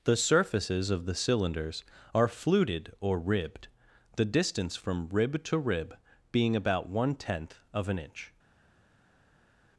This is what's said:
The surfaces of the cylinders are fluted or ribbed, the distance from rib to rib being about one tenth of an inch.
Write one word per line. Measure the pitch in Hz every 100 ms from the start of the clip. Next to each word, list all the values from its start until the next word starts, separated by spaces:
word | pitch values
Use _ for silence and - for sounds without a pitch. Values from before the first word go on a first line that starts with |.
The | - 117
surfaces | - 156 190 104 - 92 95
of | 92
the | 87
cylinders | 87 - 120 90 80 78 - - - -
are | 113 117
fluted | - - 202 180 82 78 -
or | 98 92
ribbed, | 85 104 78 - - _ _ _ _
the | -
distance | 107 135 180 - 87
from | - - 90 82
rib | 101 120 151
to | - 160
rib | 131 87 78 - _ _ _
being | 117 117
about | 113 98 92 -
one | 101 131
tenth | 139 - 85 80 - _
of | 104 98
an | 95
inch. | 73 - - _ _ _ _ _ _ _ _ _ _ _ _ _ _